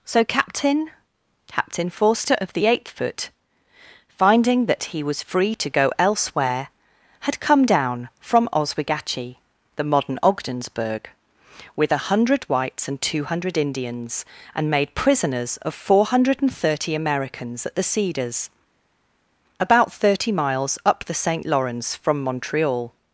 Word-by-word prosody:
So 230 -1 +3
Captain 290 +6 0 0.6
Captain 175 0 -3
Forster 220 +8 +3
of 190 - -6
the - - +1
Eighth 235 +2 +2
Foot, - - -5 0.8
finding 235 +5 +4
that - - 0
he 155 -3 -6
was 145 0 -3
free 190 +3 0
to 145 - -3
go 140 -1 +3
elsewhere, 145 -9 +1 0.5
had 285 - -3
come 290 -3 +5
down 125 - +1
from 235 0 +3
Oswegatchie 150 -4 -2 0.4
(the 150 - -2
modern 140 -2 0
Ogdensburg) 125 - -1 0.7
with 150 +1 +1
a 150 +3 0
hundred 235 +7 +3
whites 130 0 -2
and 140 0 -6
two 150 +1 -1
hundred 175 +2 -3
Indians 125 -5 -3 0.3
and 155 -1 -1
made 145 -1 +1
prisoners 135 - +1
of - - -6
four 200 +1 +4
hundred 255 +3 +3
and 270 -2 +2
thirty 155 0 -1
Americans 135 -5 -4
at - - -14
the 190 - 0
Cedars, 165 - -2 1.1
about 235 +5 +5
thirty 205 +2 +2
miles 135 -5 0
up - - +3
the 170 - -7
Saint 165 0 -1
Lawrence 130 -5 -1
from 145 -3 -1
Montreal. 125 -1 -2
155 Hz, 135 wpm, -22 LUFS, 135-210 Hz, 1.1 s, come